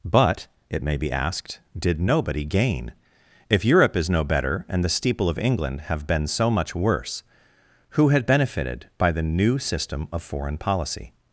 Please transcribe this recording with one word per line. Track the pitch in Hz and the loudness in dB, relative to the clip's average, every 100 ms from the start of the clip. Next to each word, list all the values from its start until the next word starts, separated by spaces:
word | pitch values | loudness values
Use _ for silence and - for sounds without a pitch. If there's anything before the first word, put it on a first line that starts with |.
But, | - - 107 - - _ _ | 4 4 4 0 -8 _ _
it | 71 | -4
may | 76 71 | -2 -2
be | 73 | -2
asked, | 65 73 - - - _ - | -2 -4 -6 -12 -20 _ -4
did | 87 80 | -2 0
nobody | 90 156 - 71 | 2 0 0 -4
gain? | 76 92 127 71 60 - _ _ _ _ _ | 0 0 0 -2 -8 -14 _ _ _ _ _
If | 98 | 0
Europe | 113 175 135 | 4 4 4
is | - 82 | 2 2
no | 85 | 2
better, | 73 71 65 76 - | 2 0 0 -4 -2
and | 90 | -2
the | 87 | 0
steeple | - 127 - 92 | 0 -2 0 0
of | 80 | 0
England | 117 120 71 67 | -2 0 -2 -6
have | - 78 76 | -4 -4 0
been | 80 | -2
so | 76 - 117 | 0 0 0
much | 107 82 | 0 -2
worse, | 87 104 85 - - _ _ _ _ _ _ _ | -2 0 0 -4 -12 _ _ _ _ _ _ _
who | - 151 | 2 4
had | 143 | 4
benefited | 120 139 131 - 64 62 - _ | 4 2 2 -2 -4 -6 -12 _
by | 90 | 2
the | 80 | 2
new | 80 82 107 135 | 0 2 2 2
system | - 82 - 71 82 | -2 -6 -4 -6 -6
of | 82 | -8
foreign | - 71 71 73 | -6 -6 -4 -4
policy? | - 95 73 - - _ _ | -2 -2 -2 -8 -12 _ _